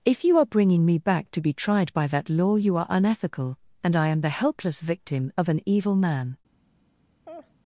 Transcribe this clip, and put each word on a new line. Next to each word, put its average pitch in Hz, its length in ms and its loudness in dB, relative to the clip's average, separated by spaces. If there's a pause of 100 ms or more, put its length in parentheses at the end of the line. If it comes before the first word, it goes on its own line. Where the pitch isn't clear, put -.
If 254 200 0
you 339 160 4
are 294 80 2
bringing 185 360 2
me 170 140 2
back 175 320 -2
to - 120 -4
be 151 120 -2
tried 202 400 -2
by 151 140 -2
that 143 200 -2
law 180 280 0
you 202 200 0
are 170 140 -4
unethical, 185 680 -2 (260)
and 170 120 2
I 156 120 2
am 156 140 0
the 156 80 0
helpless 190 520 -2
victim 143 540 -4
of 175 140 0
an 156 160 0
evil 202 280 0
man." 143 440 0 (1400)